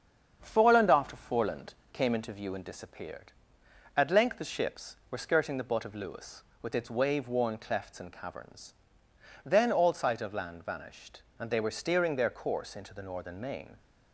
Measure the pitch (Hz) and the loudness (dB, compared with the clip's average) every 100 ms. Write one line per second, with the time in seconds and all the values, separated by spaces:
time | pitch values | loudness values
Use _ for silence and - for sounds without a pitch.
0 | _ _ _ _ - 220 226 233 202 151 | _ _ _ _ 0 6 8 8 8 6
1 | 135 - - 120 104 76 67 - _ - | 4 -12 -2 0 0 -2 -12 -20 _ -2
2 | 127 117 110 101 98 92 90 - - - | 0 0 -2 -8 -6 -6 -8 -12 -14 -12
3 | 85 - - _ _ _ - - - - | -12 -12 -16 _ _ _ -20 -20 -4 0
4 | 139 196 240 - 151 - - - - - | 4 4 4 -2 -8 -2 -4 -4 -18 -18
5 | - 123 - 165 151 135 123 113 110 104 | -10 -10 2 2 2 -4 -2 -2 -2 -8
6 | 95 - - - _ _ 117 123 - 117 | -8 -10 -16 -20 _ _ -4 -4 -2 0
7 | 139 147 120 123 117 110 - 104 - - | 2 0 0 0 0 -2 -2 -2 -2 -14
8 | 90 - 90 - - - - _ _ _ | -14 -10 -12 -12 -16 -20 -20 _ _ _
9 | _ _ - - 139 190 240 170 175 - | _ _ -20 -18 4 4 4 4 4 4
10 | 135 117 107 101 87 85 87 85 69 - | 0 0 -4 -4 -6 -8 -8 -8 -10 -16
11 | - - _ _ 117 113 110 - - 180 | -20 -20 _ _ -2 0 0 -4 0 2
12 | 170 135 113 - 143 90 - 104 95 - | 2 2 0 0 -4 -4 -4 -14 -12 -12
13 | 95 90 87 90 127 98 - - _ _ | -8 -8 -8 -8 -8 -8 -12 -20 _ _
14 | _ | _